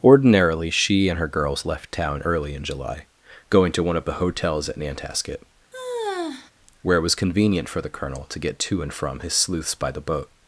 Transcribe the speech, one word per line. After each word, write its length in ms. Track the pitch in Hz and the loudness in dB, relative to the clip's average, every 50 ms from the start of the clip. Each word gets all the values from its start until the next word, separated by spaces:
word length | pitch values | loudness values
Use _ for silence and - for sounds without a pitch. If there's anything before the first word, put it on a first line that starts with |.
| - | 12
Ordinarily 680 | 123 135 139 135 127 107 98 90 82 80 80 82 82 | 10 10 10 10 6 6 8 6 4 2 0 -2 -2
she 380 | - - - - 101 98 98 92 | -2 -2 2 2 4 4 4 2
and 100 | 85 80 | 2 0
her 80 | 82 | -2
girls 380 | 76 - 78 73 71 71 - - | -2 -2 -2 -2 -2 -2 -2 -4
left 260 | 85 78 76 - _ | -4 -6 -6 -8 _
town 300 | - - 82 76 71 73 - | -6 -4 -2 -2 -4 -2 -2
early 320 | 85 85 80 73 73 71 | -2 -2 0 -2 -4 -8
in 80 | 69 73 | -8 -8
July, 420 | - - 69 65 60 - - - _ _ _ _ - - - _ _ | -8 -8 -8 -8 -8 -10 -10 -14 _ _ _ _ -20 -20 -20 _ _
going 220 | - 98 92 87 78 | 6 6 6 6 2
to 100 | - 85 | 0 0
one 120 | 87 85 | 0 0
of 100 | 82 76 | -2 -2
the 80 | 76 73 | -4 -2
hotels 540 | - 90 90 - - - 87 78 76 73 | 0 -2 -2 0 -2 -2 -2 -2 -2 -4
at 100 | 76 - | -6 -8
Nantasket, 680 | 73 73 73 71 - - - - - - - 73 - - _ _ _ _ _ - 508 508 508 494 466 440 415 381 359 339 311 269 254 - - _ _ _ _ _ _ | -6 -8 -8 -8 -8 -10 -8 -6 -6 -6 -6 -10 -12 -14 _ _ _ _ _ -16 -14 -10 -8 -6 -4 -4 -4 -4 -4 -6 -8 -8 -12 -18 -20 _ _ _ _ _ _
where 160 | - - 90 85 | 0 2 2 2
it 60 | 82 | 2
was 120 | 87 - | 0 -2
convenient 520 | - 98 92 82 101 107 104 95 85 - - | 0 -2 0 2 2 2 2 2 0 -4 -6
for 120 | - 87 | -8 -8
the 80 | 78 73 | -8 -8
Colonel 380 | - - - 69 67 67 76 _ | -8 -8 -8 -8 -8 -10 -12 _
to 100 | - 80 | -10 -6
get 220 | 80 78 - _ | -6 -6 -4 _
to 200 | - - 101 92 | -4 -4 -4 -4
and 120 | 78 73 | -4 -6
from 280 | - - - 71 67 - | -6 -6 -6 -6 -6 -8
his 140 | - 80 - | -8 -4 -2
sleuths 400 | - - - 90 80 - - - | -2 -2 0 -2 -4 -4 -6 -6
by 160 | _ 69 67 | _ -6 -6
the 100 | 69 76 | -6 -6
boat. 300 | 71 - 80 76 - _ _ _ _ | -6 -4 -6 -6 -6 _ _ _ _